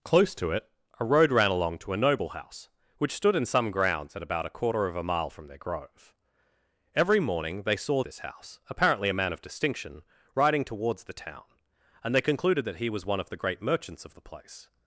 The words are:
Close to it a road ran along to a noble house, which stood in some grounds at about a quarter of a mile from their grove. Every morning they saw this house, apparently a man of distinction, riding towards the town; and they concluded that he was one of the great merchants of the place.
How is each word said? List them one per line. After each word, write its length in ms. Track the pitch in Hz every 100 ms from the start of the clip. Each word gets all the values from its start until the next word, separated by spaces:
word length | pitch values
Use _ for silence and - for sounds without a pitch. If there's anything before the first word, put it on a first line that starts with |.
Close 300 | - 170 196
to 180 | - 85
it 160 | 104 _ _ _ _
a 60 |
road 260 | 117 147 160
ran 200 | 123 101
along 280 | 90 85 82
to 140 | -
a 40 | 98
noble 320 | 131 131 85
house, 400 | 78 - - - _ _ _
which 180 | 147
stood 200 | - 202
in 100 | 185
some 260 | 120 131 113
grounds 440 | 95 95 80 73
at 80 | -
about 220 | - 85
a 60 | 80
quarter 340 | - 117 113
of 100 | 95
a 80 | 87
mile 260 | 87 85 76
from 180 | - 76
their 100 | 71
grove. 580 | 92 82 69 _ - _ _ _ _ _ _ _ _
Every 240 | 147 175 208
morning 440 | 135 85 80 95
they 140 | 107 104
saw 260 | - 139
this 160 | 127 -
house, 400 | - - - - -
apparently 400 | - 180 117 101
a 60 | 95
man 180 | 92
of 80 | 113
distinction, 640 | - - 151 117 - 73 - _ _ -
riding 280 | 147 151
towards 420 | 131 104 113 110 -
the 140 | -
town; 260 | - 71 - _ _ _ _ _
and 100 | 117
they 80 | 127
concluded 440 | - 143 180 160 110
that 180 | 85
he 60 | 117
was 160 | 107 87
one 160 | 98
of 80 | 90
the 100 | 85
great 220 | 95 90
merchants 420 | 113 160 - 85
of 120 | - -
the 120 | -
place. 420 | 78 - - - _